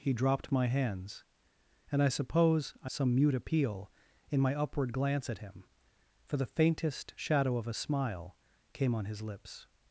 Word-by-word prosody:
He 135 Hz, -, +1 dB
dropped 135 Hz, +4 st, +1 dB
my 130 Hz, -2 st, +3 dB
hands, 115 Hz, -7 st, -2 dB, 0.7 s
and 140 Hz, 0 st, +3 dB
I 140 Hz, -, +6 dB
suppose 160 Hz, +3 st, +2 dB
I 130 Hz, -, -6 dB
some 130 Hz, -3 st, +1 dB
mute 140 Hz, +1 st, +5 dB
appeal 125 Hz, -, -1 dB, 0.4 s
in 140 Hz, -, +3 dB
my 135 Hz, +1 st, +3 dB
upward 145 Hz, -3 st, -1 dB
glance 140 Hz, 0 st, -1 dB
at 115 Hz, -, -4 dB
him, 95 Hz, -3 st, -14 dB, 0.6 s
for -, -, -2 dB
the 135 Hz, -3 st, -1 dB
faintest 160 Hz, -2 st, +1 dB
shadow 135 Hz, -5 st, +2 dB
of 115 Hz, 0 st, -5 dB
a 115 Hz, -, -3 dB
smile 115 Hz, -, -3 dB, 0.4 s
came 125 Hz, -4 st, 0 dB
on 105 Hz, -3 st, -3 dB
his 105 Hz, 0 st, -7 dB
lips. 105 Hz, -3 st, -10 dB
130 Hz, 170 wpm, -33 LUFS, 115-145 Hz, 0.7 s, I